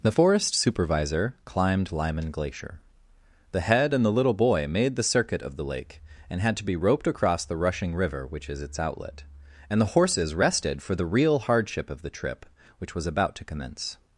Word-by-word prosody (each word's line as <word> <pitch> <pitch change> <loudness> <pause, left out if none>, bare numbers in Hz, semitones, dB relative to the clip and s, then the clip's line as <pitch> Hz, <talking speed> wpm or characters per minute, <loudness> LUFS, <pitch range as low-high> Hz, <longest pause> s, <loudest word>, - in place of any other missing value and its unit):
The 110 - +4
Forest 195 - +5
Supervisor 85 - +1
climbed 95 -1 0
Lyman 80 0 -3
Glacier. 75 -2 -8 0.7
The 95 - -1
Head 120 +9 +4
and 125 -4 +4
the 105 - +3
Little 130 +1 +4
Boy 110 -8 +3
made 115 - 0
the 120 - -1
circuit - - +2
of 70 -1 -10
the - - -6
lake, 80 +5 -9 0.3
and 90 0 -5
had 115 0 +2
to 105 - -6
be 95 -3 -2
roped - - +2
across 85 -3 +1
the 85 - -5
rushing 90 +1 -1
river 85 -7 -2
which 70 +1 -11
is 70 0 -7
its 75 0 -10
outlet. 75 -2 -6 0.4
And 105 +1 +2
the 110 - +1
horses 170 - +4
rested 70 -3 +2
for 95 +6 -3
the 90 - -2
real 140 - +4
hardship 115 -4 0
of - - -10
the - - -8
trip, - - -8 0.3
which - - -11
was - - -4
about - - 0
to - - -13
commence. 70 -5 -8
90 Hz, 200 wpm, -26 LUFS, 75-115 Hz, 0.7 s, Forest